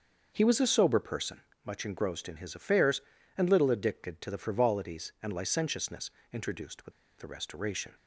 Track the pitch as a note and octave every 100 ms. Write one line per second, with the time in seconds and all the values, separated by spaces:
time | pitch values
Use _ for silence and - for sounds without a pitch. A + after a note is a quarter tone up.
0 | _ _ _ - A3 A#3 C4 - F3 A#2
1 | - D2 - - _ _ - G2+ G#2+ F#2
2 | G2 E2 - D#2+ F2+ - - G3+ C#3 C#3
3 | _ _ _ - F3+ F#3+ C#3 A2+ G#2+ -
4 | - E2+ - G2 - G2+ A#2+ G2+ F#2 D#2+
5 | - _ G#2+ F2+ F#2 - D#3+ - - -
6 | - _ _ A#2 A2 F2 D2 - - _
7 | _ _ D2+ D2 - D2+ G#2 F#2 - _